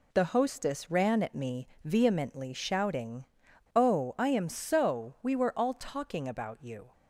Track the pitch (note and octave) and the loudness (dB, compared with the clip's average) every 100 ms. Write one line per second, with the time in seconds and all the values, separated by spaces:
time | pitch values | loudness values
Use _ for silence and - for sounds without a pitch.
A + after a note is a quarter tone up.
0 | _ - F3 A#3+ C#4 - D3+ C#3 - F3 | _ 2 4 2 2 0 -4 -4 0 2
1 | G3+ A3+ - C#3+ C3 B2 - - D#3 G#3+ | 4 2 0 -2 -4 -6 -10 -14 0 4
2 | A#3+ F3+ C#3 C3+ C3 B2+ - F#3+ G3+ C#3+ | 4 4 -2 -6 -10 -8 -2 0 0 -4
3 | A2+ A#2+ - _ _ - _ A#3 B3 F3 | -6 -10 -14 _ _ -20 _ 4 4 4
4 | B2+ - C4 B3 E3+ - - D#4+ A#3 B2 | 0 -2 0 0 -2 -6 0 2 2 0
5 | A2+ - B3 C4+ B3 - A#3+ C4 - C#4 | -8 -8 -4 0 -2 0 -2 -4 -8 -10
6 | C#4+ E3+ C3 B2 A2 A2+ B2 G#2+ - _ | -6 -6 -6 -6 -10 -10 -14 -14 -16 _